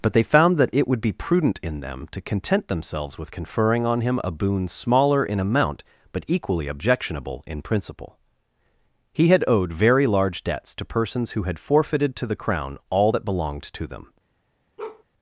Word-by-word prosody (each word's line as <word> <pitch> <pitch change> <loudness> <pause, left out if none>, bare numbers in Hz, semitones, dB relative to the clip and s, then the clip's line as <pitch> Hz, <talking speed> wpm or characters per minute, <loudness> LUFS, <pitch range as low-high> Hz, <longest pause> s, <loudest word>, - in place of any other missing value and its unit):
But 110 - 0
they 115 - +5
found 165 +7 +6
that 145 - +4
it 140 +1 +3
would 125 -3 0
be 110 - 0
prudent 170 - 0
in 75 -3 -7
them 65 0 -10
to - - -8
content 190 - -1
themselves 80 -5 -5
with - - -10
conferring 115 +2 0
on 120 0 +1
him 125 +2 0
a 90 - -3
boon 95 +3 -2
smaller 130 - +3
in 105 -4 -3
amount, 95 - 0 0.3
but - - -6
equally 95 - -1
objectionable 75 - -2
in 75 -2 -9
principle. 100 +4 -5 1.0
He 165 - +4
had 185 +1 +6
owed 95 -8 +2
very 125 - +5
large 95 -4 0
debts - - -5
to - - -7
persons 115 +1 -2
who 110 - -3
had 90 -3 -5
forfeited 145 -2 +1
to - - -4
the 110 -2 -3
Crown 70 -12 -4
all 100 +3 +4
that 110 - -1
belonged 80 -8 -4
to - - -9
them. - - -16
110 Hz, 180 wpm, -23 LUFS, 85-130 Hz, 1.0 s, found